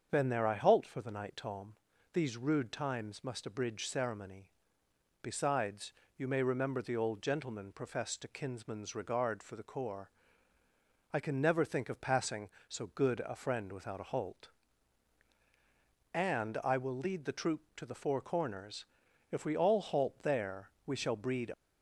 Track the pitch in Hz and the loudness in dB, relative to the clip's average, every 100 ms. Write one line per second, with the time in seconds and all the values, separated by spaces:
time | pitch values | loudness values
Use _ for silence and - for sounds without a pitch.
0 | _ 151 131 117 110 104 156 214 - 135 | _ 2 4 4 4 6 8 8 6 -8
1 | 113 104 101 - 117 98 104 107 _ _ | -6 -6 -8 -6 -6 -6 -10 -18 _ _
2 | _ 180 147 113 131 151 120 - 143 123 | _ 0 0 0 2 2 2 -2 -2 -2
3 | 107 101 131 117 - 135 120 107 - 139 | -4 -6 -6 -6 -6 -2 -2 -2 -4 0
4 | 123 104 98 95 95 _ _ _ _ _ | 0 -2 -8 -14 -20 _ _ _ _ _
5 | _ _ - - 147 139 104 104 - _ | _ _ -8 0 2 4 2 -2 -14 _
6 | _ - 131 131 127 127 135 127 120 117 | _ -6 0 2 4 2 2 0 0 2
7 | 113 104 139 147 131 107 98 - 123 135 | 2 0 0 0 -2 -6 -8 -10 -6 -4
8 | 110 - - - 139 120 110 107 101 110 | -4 -6 -10 -6 -6 -6 -6 -8 -6 -6
9 | 98 120 123 101 - 110 - 139 123 98 | 0 2 2 0 -8 -12 -8 -6 -6 -6
10 | 95 _ _ _ _ _ _ _ _ _ | -12 _ _ _ _ _ _ _ _ _
11 | _ 151 151 135 151 165 147 151 120 117 | _ -4 -2 2 4 4 2 0 -4 -6
12 | - 131 - 107 101 - - - 110 - | 2 2 2 -6 -8 -16 -14 -10 -8 2
13 | 135 117 - 123 - 120 98 98 110 95 | 4 4 -4 -4 -2 -2 -2 -8 -8 -8
14 | 104 131 92 - - _ _ _ _ _ | -2 -2 -2 -10 -20 _ _ _ _ _
15 | _ _ _ _ _ _ _ _ _ _ | _ _ _ _ _ _ _ _ _ _
16 | _ 165 190 131 107 110 131 131 131 127 | _ 0 2 2 0 -2 2 2 0 -2
17 | 175 185 139 - 170 156 _ - 123 123 | -2 -2 -4 -2 -2 -2 _ -14 -10 -4
18 | 151 135 - 175 147 98 101 - - _ | 0 0 0 0 0 -4 -8 -12 -14 _
19 | _ _ _ 151 151 156 175 220 - 151 | _ _ _ -4 -2 4 6 6 2 2
20 | 131 - 151 131 98 95 98 _ - 135 | 2 0 0 2 0 -6 -12 _ -6 -2
21 | - 110 120 127 113 - _ _ | 0 0 0 0 -2 -8 _ _